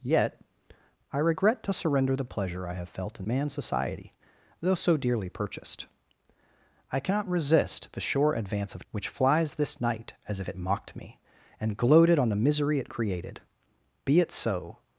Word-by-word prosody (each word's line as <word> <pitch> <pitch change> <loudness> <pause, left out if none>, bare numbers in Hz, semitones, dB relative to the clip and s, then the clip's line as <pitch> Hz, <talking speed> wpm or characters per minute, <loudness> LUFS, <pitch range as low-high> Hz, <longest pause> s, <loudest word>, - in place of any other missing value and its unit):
Yet, - - +1 0.7
I 140 - -1
regret 185 - +2
to 195 - -1
surrender 135 -7 +1
the 135 0 -4
pleasure 90 -6 -5
I 90 - -5
have 90 0 -8
felt 95 +3 -8
in 95 - -8
man's 135 +6 -1
society, - - -2 0.5
though 185 +3 +2
so 170 -2 +4
dearly 120 -8 -1
purchased. 105 +1 -4 1.0
I 135 - 0
cannot 195 +7 -1
resist 160 -3 +2
the - - -7
sure 150 +2 +3
advance 100 -2 -3
of - - -12
which 105 -2 -4
flies 150 +4 +2
this 150 -1 0
night 120 -1 -3
as 105 -2 -3
if 95 - -6
it 90 - -6
mocked 95 +2 -4
me, - - -14 0.4
and 110 -1 -2
gloated 160 +8 +7
on 125 - +3
the 105 - 0
misery 145 +5 +2
it 130 - -4
created! 100 -7 -5 0.6
Be 145 +6 +5
it 175 - 0
so! - - -3
130 Hz, 170 wpm, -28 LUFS, 105-155 Hz, 1.0 s, gloated